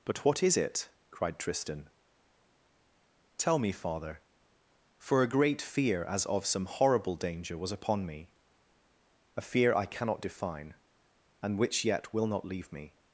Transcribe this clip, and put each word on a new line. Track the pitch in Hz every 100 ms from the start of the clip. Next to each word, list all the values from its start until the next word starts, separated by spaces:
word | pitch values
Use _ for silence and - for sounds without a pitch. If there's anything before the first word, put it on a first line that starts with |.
"But | - 107
what | 143 147
is | 185 160
it?" | 80 - - _ _
cried | - 85 82
Tristan. | - - - 76 76 _ _ _ _ _ _ _ _ _ _ _ _ _ _ -
"Tell | - 160
me, | 107
Father, | 92 87 80 78 78 _ _ _ _ _ _ _ _
for | - 135
a | 127
great | 135 147 143
fear | - - 131 90
as | - 98 -
of | 98 -
some | 98 95
horrible | - 135 123 - 85
danger | 90 85 87 85
was | 92
upon | 101 - 104 90
me; | 76 85 _ _ _ _ _ _ _ _ _ _ -
a |
fear | - 127 123
I | 104 98
cannot | - 113 98
define | 95 - 95 78 78 - _ _ _ _ _ _
and | 104 101
which | 120 - 113
yet | 101 -
will | 110 110
not | 104 92
leave | 92 87
me." | 73 76 _ _